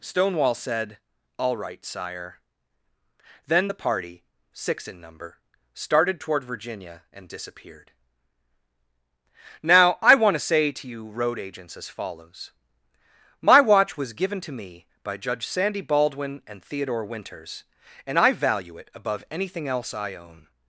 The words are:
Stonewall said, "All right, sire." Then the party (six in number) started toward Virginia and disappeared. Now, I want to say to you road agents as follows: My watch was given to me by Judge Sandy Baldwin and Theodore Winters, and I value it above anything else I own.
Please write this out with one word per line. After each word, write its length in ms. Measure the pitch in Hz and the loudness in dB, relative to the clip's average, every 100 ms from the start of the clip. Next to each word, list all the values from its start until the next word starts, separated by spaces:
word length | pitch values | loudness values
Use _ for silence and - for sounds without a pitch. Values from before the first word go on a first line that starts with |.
Stonewall 540 | - 180 196 175 135 | -2 0 2 2 2
said, 420 | 117 131 113 110 104 _ _ _ - | 0 -4 -4 -4 -10 _ _ _ -4
"All 180 | 127 | -2
right, 300 | 117 92 92 | -2 -6 -10
sire." 560 | - 98 90 90 87 - _ _ _ _ _ _ _ _ - - | -12 -8 -8 -8 -12 -14 _ _ _ _ _ _ _ _ -20 -20
Then 240 | - 170 196 | 2 2 2
the 60 | |
party 500 | 196 123 104 87 87 _ _ _ | -2 -2 -2 -4 -16 _ _ _
(six 340 | - - 156 - | -8 -4 -4 -6
in 140 | 92 | -14
number) 380 | 82 80 85 _ _ _ _ | -18 -14 -16 _ _ _ _
started 480 | - - 151 175 170 | -16 2 4 4 -2
toward 240 | - 147 127 | -2 -2 -2
Virginia 580 | 117 113 107 87 85 _ | -8 -8 -10 -12 -16 _
and 160 | 98 90 | -20 -14
disappeared. 640 | 95 - - 87 78 - _ _ _ _ _ _ _ _ _ _ _ _ _ _ _ - - | -12 -12 -16 -18 -20 -20 _ _ _ _ _ _ _ _ _ _ _ _ _ _ _ -20 -8
Now, 360 | 156 180 180 - | 4 8 8 6
I 140 | 226 269 | 6 8
want 200 | 220 156 | 6 4
to 100 | - | 2
say 260 | 160 151 | 2 2
to 160 | 139 131 | -2 -10
you 220 | 117 110 | -10 -8
road 280 | 107 120 117 | -2 -2 -2
agents 380 | 98 92 90 92 | -8 -12 -16 -14
as 140 | - | -14
follows: 600 | - 98 82 82 - - _ _ _ _ _ _ _ _ _ | -8 -8 -8 -16 -18 -18 _ _ _ _ _ _ _ _ _
My 180 | 175 269 | 8 8
watch 380 | 240 202 196 - | 10 6 4 -2
was 160 | 127 | -6
given 260 | 117 185 196 | -2 -4 -4
to 120 | 156 | -8
me 340 | 131 98 85 _ _ | -10 -10 -14 _ _
by 140 | - 101 | -8 -6
Judge 280 | 123 123 - | -4 -6 -4
Sandy 360 | 180 202 202 | -2 0 -2
Baldwin 640 | 147 147 151 139 139 139 - | 0 2 2 0 -6 -8 -12
and 160 | 104 | -16
Theodore 400 | _ 143 135 117 | _ -4 -2 -2
Winters, 640 | 107 113 98 85 80 - _ _ - - - | -4 -8 -10 -14 -14 -16 _ _ -20 -16 -2
and 120 | 151 | 2
I 140 | 233 | 2
value 460 | 190 131 107 87 82 | 2 0 0 -4 -14
it 120 | - | -14
above 320 | - 104 104 - | -8 -4 -4 -6
anything 380 | 165 190 175 143 | -8 -6 -6 -4
else 260 | 127 117 | -4 -4
I 200 | 110 101 | -6 -6
own. 340 | 90 85 82 78 _ | -8 -14 -20 _ _